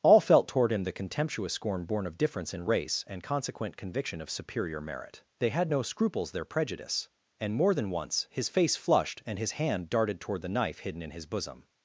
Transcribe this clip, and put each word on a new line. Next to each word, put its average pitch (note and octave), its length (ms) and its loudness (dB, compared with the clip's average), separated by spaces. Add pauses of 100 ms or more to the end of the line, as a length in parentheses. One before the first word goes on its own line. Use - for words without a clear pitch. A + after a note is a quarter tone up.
All G3 160 10
felt D#3+ 280 8
toward A#2+ 240 2
him G2+ 120 2
the F#2 80 0
contemptuous G2+ 600 -4
scorn F#2 320 -4
born G2+ 220 -2
of E2 100 -8
difference G2+ 380 -2
in F2 100 -8
race F#2 400 0
and F#2+ 180 -10
consequent B2+ 540 -4
conviction F2 460 -6
of D#2 80 -10
superior E2 500 -4
merit. D2 440 -10 (160)
They A#2 100 2
had D#3+ 200 0
no C#3+ 140 2
scruples A2 480 -2
their E2+ 140 -4
prejudice, G2+ 680 -4 (300)
and G#2 140 -2
more F3+ 200 2
than A2+ 160 0
once E2 400 -4
his - 200 -4
face F3 260 2
flushed - 500 2
and G#2 120 -4
his G#2+ 140 -2
hand G#2 360 -2
darted G#2+ 320 0
toward F#2+ 220 -4
the F2+ 80 -6
knife G2+ 300 -2
hidden E2+ 220 -6
in D#2 100 -8
his D#2+ 140 -10
bosom. D2+ 400 -6 (180)